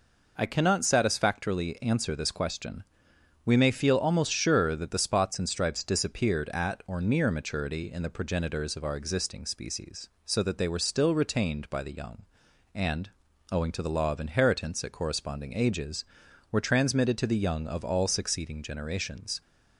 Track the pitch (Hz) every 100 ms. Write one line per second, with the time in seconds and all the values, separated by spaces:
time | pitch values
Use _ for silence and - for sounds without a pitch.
0 | _ _ _ - 110 - 165 196 - 127
1 | 110 - 107 - - 90 85 - 117 113
2 | - 73 78 - 85 - 65 - - _
3 | _ _ _ _ - 120 131 127 139 131
4 | 156 170 151 - 165 139 80 78 82 95
5 | - 101 92 - 87 - 87 - - 95
6 | - - 117 82 73 85 87 - - 87
7 | 92 147 139 78 - 76 73 78 85 85
8 | 82 - 80 87 82 78 76 - 76 73
9 | 71 90 - - - - - - - -
10 | - _ - - 92 92 90 85 - -
11 | 156 156 143 123 92 73 71 69 69 73
12 | 60 - - _ _ _ _ 104 92 78
13 | 95 _ _ _ - 90 82 - 80 80
14 | 78 76 78 - 131 95 85 85 - -
15 | 80 76 76 71 69 92 120 87 73 78
16 | - - - - _ 107 - 127 135 131
17 | 123 117 113 113 95 80 80 82 - 90
18 | 95 - - - 80 76 - 76 76 95
19 | - 69 - - _ _ _